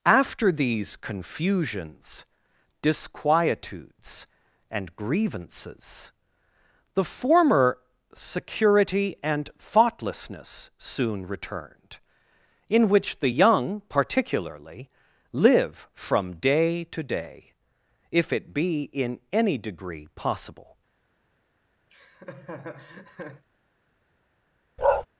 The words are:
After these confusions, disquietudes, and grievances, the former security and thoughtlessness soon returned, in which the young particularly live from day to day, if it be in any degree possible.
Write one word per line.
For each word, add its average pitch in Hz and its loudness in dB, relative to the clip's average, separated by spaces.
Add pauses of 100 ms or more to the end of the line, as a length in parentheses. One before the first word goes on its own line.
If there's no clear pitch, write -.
After 220 2
these 120 -2
confusions, 107 -4 (560)
disquietudes, - -2 (460)
and 95 -6
grievances, 113 -6 (840)
the 190 2
former 254 4 (360)
security 202 2
and 147 -2
thoughtlessness - -2
soon 107 -2
returned, 92 -10 (680)
in 220 4
which 196 2
the 135 0
young 170 4
particularly 90 -2 (460)
live 147 4
from 92 -2
day 165 0
to 160 -10
day, 82 -8 (580)
if 170 0
it 101 -4
be 156 -2 (100)
in 123 -4 (140)
any 208 2
degree 87 -10
possible. - -8 (4000)